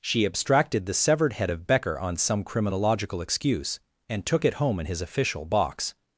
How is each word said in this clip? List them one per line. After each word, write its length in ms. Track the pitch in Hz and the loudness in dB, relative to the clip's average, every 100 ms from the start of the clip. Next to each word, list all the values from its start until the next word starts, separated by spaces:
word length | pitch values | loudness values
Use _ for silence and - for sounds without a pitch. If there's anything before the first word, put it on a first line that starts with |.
She 220 | - 117 | 0 2
abstracted 600 | 101 - - 135 - 113 92 | 2 0 4 4 4 -2 0
the 80 | |
severed 380 | 92 - 156 151 | 0 2 4 2
head 180 | 107 90 | 0 -2
of 160 | 82 85 | -2 2
Becker 320 | 131 - 69 | 2 2 -2
on 180 | 92 85 | -2 -2
some 260 | - 104 | 0 0
criminological 760 | 95 117 104 95 104 110 104 90 | -2 -2 0 2 2 2 -2 -6
excuse, 580 | 82 - 143 95 69 - _ _ - | -4 -2 0 -2 -4 -8 _ _ -8
and 160 | 107 | -6
took 180 | - 160 | -2 2
it 120 | 135 | 2
home 240 | - 143 95 | 2 0 0
in 80 | |
his 160 | 80 85 | -2 -4
official 440 | 85 - 135 78 | -4 -2 -2 -4
box. 480 | 80 104 76 - - - _ | 0 2 2 -2 -8 -10 _